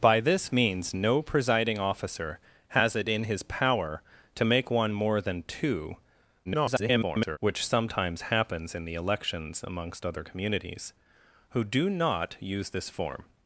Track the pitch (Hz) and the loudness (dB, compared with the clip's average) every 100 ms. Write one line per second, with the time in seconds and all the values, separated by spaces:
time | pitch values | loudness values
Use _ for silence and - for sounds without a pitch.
0 | 117 110 120 185 - 123 117 92 87 95 | 8 6 4 0 2 2 2 2 -4 0
1 | 107 139 156 151 123 113 113 104 98 98 | 2 2 2 0 4 2 2 0 0 -2
2 | 92 - 80 - - _ _ 123 113 110 | -6 -6 -8 -8 -16 _ _ 4 4 2
3 | 101 107 110 101 - - 131 120 80 78 | 0 -2 0 -4 -4 0 2 2 -2 -6
4 | _ - _ - 113 123 123 117 110 104 | _ -20 _ 0 4 4 2 0 2 0
5 | 107 107 98 90 - - 156 95 78 90 | 2 2 0 -4 -8 -4 -2 -2 -6 -12
6 | _ _ _ _ 92 131 135 127 110 120 | _ _ _ _ -4 0 2 0 2 2
7 | 98 78 110 76 104 - - 120 113 - | 2 0 -2 0 0 0 0 0 2 -2
8 | 90 85 - 113 110 85 82 87 82 82 | -2 -4 0 0 0 -2 -6 -8 -6 -4
9 | 87 104 - 87 78 76 - 90 85 - | 0 0 -2 -6 -8 -10 -8 -6 -8 -6
10 | 90 80 80 90 104 101 87 82 - _ | -6 -6 -8 -4 0 0 -2 -12 -14 _
11 | _ _ _ _ _ 123 107 123 185 185 | _ _ _ _ _ -2 0 2 2 2
12 | 165 90 85 - 95 98 95 95 - - | 0 0 -2 -6 -4 -4 -2 -6 -6 -6
13 | 82 64 - _ | -6 -6 -14 _